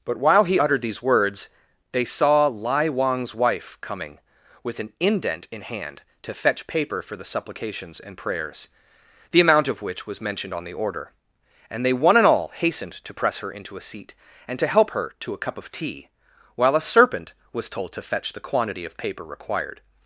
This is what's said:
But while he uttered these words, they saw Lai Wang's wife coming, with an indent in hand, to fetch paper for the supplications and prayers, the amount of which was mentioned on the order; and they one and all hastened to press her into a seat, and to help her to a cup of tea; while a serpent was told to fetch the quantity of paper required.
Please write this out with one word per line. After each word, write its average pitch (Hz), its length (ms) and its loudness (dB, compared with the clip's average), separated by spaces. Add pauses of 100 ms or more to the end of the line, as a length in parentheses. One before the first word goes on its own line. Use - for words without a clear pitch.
But 113 120 -2
while 160 260 8
he 180 160 4
uttered 143 240 4
these 113 220 -4
words, 104 460 2 (420)
they 127 140 0
saw 147 420 4
Lai 131 420 -2
Wang's 127 460 -2
wife 110 460 0
coming, 80 380 -8 (440)
with 120 160 -6
an 110 200 -8
indent 131 520 0
in 107 100 -10
hand, 87 420 -10 (200)
to 110 120 -8
fetch - 320 0
paper 143 340 -2
for 104 160 -10
the 90 80 -12
supplications 101 760 -8
and 98 180 -14
prayers, 82 520 -6 (600)
the 170 100 6
amount 151 280 6
of 110 120 -6
which 92 260 -8
was 104 140 -8
mentioned 101 340 -6
on 87 120 -6
the 85 80 -10
order; 82 400 -6 (580)
and 120 140 -4
they 127 100 4
one 160 220 4
and 220 100 6
all 98 300 4
hastened 101 360 -4
to - 220 -16
press - 240 -2
her 101 120 -8
into 101 260 -12
a 87 60 -10
seat, - 300 -14 (340)
and 127 120 -6
to 156 80 2
help 214 240 6
her 87 300 -4
to 113 120 -6
a 95 60 -8
cup - 180 -6
of - 140 -14
tea; - 380 -8 (460)
while 131 200 4
a 156 60 4
serpent - 520 4 (200)
was 113 180 -6
told 92 220 -6
to 104 100 -8
fetch - 300 -4
the - 80 -12
quantity 101 440 -2
of - 140 -10
paper 92 260 -6
required. 78 560 -6 (240)